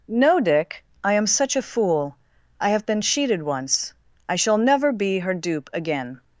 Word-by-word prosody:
No, 275 +11 +4
Dick, 155 - 0 0.2
I 200 +1 +2
am 210 +1 +2
such 275 +7 +3
a 265 - +1
fool. 160 - -1 0.4
I 205 - +1
have 215 0 0
been 215 -1 -1
cheated 220 - +1
once. 135 -2 -1 0.4
I 180 - -1
shall 215 +4 +3
never 280 +5 +3
be 195 -4 -1
her 185 +1 -2
dupe 165 -5 -5
again. 135 -6 -5
200 Hz, 180 wpm, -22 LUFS, 160-230 Hz, 0.4 s, No